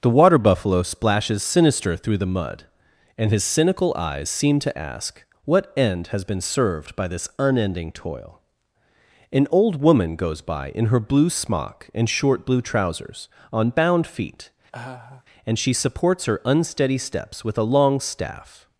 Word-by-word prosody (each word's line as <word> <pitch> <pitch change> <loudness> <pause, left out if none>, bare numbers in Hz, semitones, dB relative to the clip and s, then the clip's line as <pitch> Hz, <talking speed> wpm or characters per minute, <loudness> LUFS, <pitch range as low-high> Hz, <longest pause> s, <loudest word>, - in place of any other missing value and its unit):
The 125 - +3
water 155 +6 +8
buffalo 95 -2 +3
splashes 105 +3 -1
sinister 150 - +3
through 105 +4 -2
the 100 - -3
mud 90 -8 -5 0.6
and 110 -1 +1
his 105 -3 +2
cynical 180 - +2
eyes 70 -4 -4
seem 145 0 +2
to - - -3
ask 70 -6 -8 0.2
what 185 +5 +2
end 95 -11 0
has 100 +2 -5
been 95 -1 -6
served 85 -3 -2
by 95 -3 -4
this 90 -1 -7
unending 105 -12 -1
toil. - - -12 0.9
An 135 +1 +4
old 190 -4 +3
woman 140 - +4
goes 80 -2 -5
by 70 -4 -7
in 115 - -2
her 120 +2 +2
blue 140 +9 +3
smock 170 - -4
and 115 +1 -1
short 135 0 +1
blue 130 -1 +1
trousers, 115 - -4 0.2
on 110 +1 0
bound 165 +4 +2
feet, - - -10 0.9
and 110 -1 -1
she 125 +3 +1
supports 180 +9 0
her - - -2
unsteady 135 -2 +1
steps 135 -1 -8
with 110 0 -5
a 110 - +2
long 140 +3 +3
staff. 140 +1 -8
115 Hz, 160 wpm, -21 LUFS, 95-140 Hz, 0.9 s, water